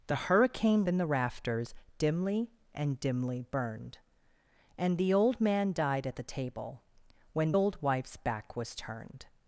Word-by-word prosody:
The 145 - -1
hurricane 215 0 +5
in 175 - +2
the 180 -1 +1
rafters 120 -4 -2 0.2
dimly 190 +9 0 0.2
and 145 -2 -2
dimly 125 -2 -2
burned; 120 - -6 0.8
And 180 0 +1
the 190 +1 +3
old 225 +5 +4
man 200 -2 +3
died 140 -5 0
at 130 -2 -5
the - - -7
table 125 +1 -8 0.5
when 155 0 +1
old 195 0 +3
wife's 130 -3 -1
back 115 -2 -5
was 120 0 -6
turned. 115 +4 -11
145 Hz, 145 wpm, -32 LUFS, 125-190 Hz, 0.8 s, hurricane